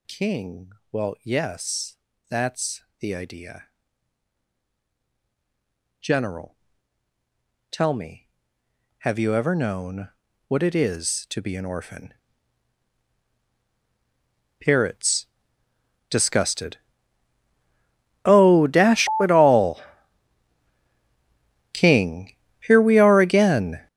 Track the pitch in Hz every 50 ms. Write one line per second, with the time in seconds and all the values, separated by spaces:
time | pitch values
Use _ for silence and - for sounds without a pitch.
0 | _ - - - 190 214 202 127 95 90 87 90 92 92 101 _ _ _ - 110
1 | 107 101 98 _ _ 110 120 143 165 107 87 - - - - - - - _ _
2 | _ _ _ _ _ _ 120 117 123 127 _ - - - - - _ _ _ _
3 | - 104 95 87 90 87 87 85 85 90 - - - _ _ _ _ _ _ _
4 | _ _ _ _ _ _ _ _ _ _ _ _ _ _ _ _ _ _ _ _
5 | _ _ _ _ _ _ _ _ _ _ _ _ _ _ _ _ _ _ _ _
6 | - - 147 135 123 101 85 85 - - _ _ _ _ _ _ _ _ _ _
7 | _ _ _ _ _ _ _ _ _ _ _ _ _ _ - - 165 156 143 113
8 | 85 78 - - _ _ _ _ _ _ _ _ _ _ _ _ _ _ _ _
9 | - 127 107 113 113 110 110 113 117 160 185 170 131 107 95 95 90 90 92 98
10 | 98 - _ _ _ _ _ _ _ _ 135 143 165 175 165 170 147 101 87 82
11 | 82 - - - - _ - 110 98 104 90 92 95 92 90 87 - - - 85
12 | 85 90 _ _ _ _ _ _ _ _ _ _ _ _ _ _ _ _ _ _
13 | _ _ _ _ _ _ _ _ _ _ _ _ _ _ _ _ _ _ _ _
14 | _ _ _ _ _ _ _ _ _ _ _ _ - 147 143 131 110 87 - _
15 | - - - - - _ _ _ _ _ _ _ _ _ _ _ _ _ _ _
16 | _ _ - 117 - - - 110 92 - - - 87 80 - _ _ _ _ _
17 | _ _ _ _ _ _ _ _ _ _ _ _ _ _ _ _ _ _ _ _
18 | _ _ _ _ _ 185 202 202 190 185 180 165 151 139 135 165 190 226 226 -
19 | - - - 880 202 180 175 165 151 139 127 113 98 87 76 - - - _ _
20 | _ _ _ _ _ _ _ _ _ _ _ _ _ _ _ _ _ _ _ _
21 | _ _ _ _ _ _ _ _ _ _ _ _ _ _ - - - 175 147 110
22 | 92 85 80 87 95 - _ _ _ _ _ _ - - 226 226 220 220 220 214
23 | 208 208 202 196 185 180 190 196 208 196 160 113 95 85 80 - - _ _